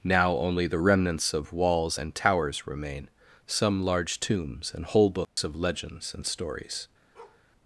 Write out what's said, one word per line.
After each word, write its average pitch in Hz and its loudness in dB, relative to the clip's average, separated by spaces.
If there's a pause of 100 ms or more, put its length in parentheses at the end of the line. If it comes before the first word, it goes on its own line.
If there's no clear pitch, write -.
Now 90 4
only 87 0
the 85 -2
remnants 90 4
of 76 -4
walls 85 0
and 78 -6
towers 85 0
remain, 69 -8 (380)
some 98 0
large 90 -2
tombs 78 -4
and 85 -8
whole 104 6
books 95 -4
of 80 -6
legends 82 -4
and - -10
stories. - -8 (760)